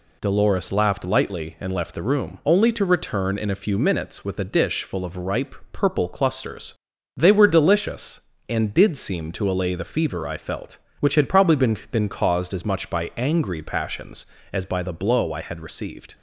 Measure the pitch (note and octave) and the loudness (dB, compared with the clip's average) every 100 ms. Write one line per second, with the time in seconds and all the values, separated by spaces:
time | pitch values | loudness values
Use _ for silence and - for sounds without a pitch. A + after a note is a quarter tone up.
0 | _ _ G#2 G2+ G#2 F#2 - G2 G#2+ G2 | _ _ 0 2 4 2 0 0 0 0
1 | F2+ A2+ C#3+ F2+ D#2+ - F#2 F#2 E2+ - | 0 0 0 -4 -8 -6 -4 -2 -4 -4
2 | F#2+ C#3 F#2+ - - F3 A#3 A3+ F#3 F3+ | -2 -2 -2 -4 2 4 4 2 0 0
3 | - G#2 F#2+ G2+ G#2 G2 - G2+ E3 C3+ | 0 -2 0 0 -2 -2 0 2 2 0
4 | - - G2+ F#3 G2 F3 G2 - - G2 | -4 -6 -6 -4 -2 0 0 -2 -6 -6
5 | F2+ F2+ F2+ G#2+ C#3 - - - F#3+ - | -4 -6 -2 -2 -4 -10 -14 -2 0 2
6 | F2+ - C3 - - B1+ - - _ _ | -2 0 -2 -2 -8 -10 -12 -12 _ _
7 | _ - E3+ G#3 G#3 D#3+ D3+ G#3 - D2 | _ 4 6 8 6 6 6 4 0 -6
8 | - - _ _ - A#2 G#2+ A2 G#3 D3 | -8 -10 _ _ -4 -2 2 4 4 2
9 | - F2+ D#2+ - G2 F#2 F#2 F2 E2+ - | -4 -4 -4 -2 -2 0 -2 -2 -4 -2
10 | D#3+ F2 D2 D#2 - D2+ - - _ _ | -2 -2 -6 -6 -6 -8 -8 -18 _ _
11 | C#3+ - C3+ F#3+ F3+ D3 B2 A2 - A#2 | 2 2 4 4 4 4 4 0 -2 -2
12 | G#2 - G2 F2 F2+ F#2 G#2 F#2+ - F2 | -2 0 2 2 0 -4 -2 -4 -2 -4
13 | E2+ - C3 E3 A2 E2 D2+ E2+ D#2 - | -4 -4 0 0 0 -4 -4 -6 -4 -8
14 | G1+ - - - - F#2+ F#2 F2+ F2+ F2 | -10 -12 -12 -20 -6 -6 -2 -4 -4 -2
15 | G2+ A#2+ E2+ D2+ - E2 D#2+ - G2+ - | 0 2 0 -4 -6 -10 -6 -6 -6 -10
16 | - - | -18 -20